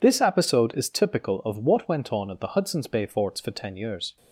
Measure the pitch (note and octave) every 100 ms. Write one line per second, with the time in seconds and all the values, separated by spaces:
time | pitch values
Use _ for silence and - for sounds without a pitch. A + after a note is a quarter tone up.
0 | A#3+ - G#3+ F3+ - B2 A#2 - - -
1 | G#3 A#2 - F#2+ A2 G#2 B2+ A#3 - D#3
2 | B2 A2 G2 F#2+ - G3 G3 E3 - A2+
3 | G2+ - G2 - - - G#2 F#2+ A2 F#2
4 | - _ _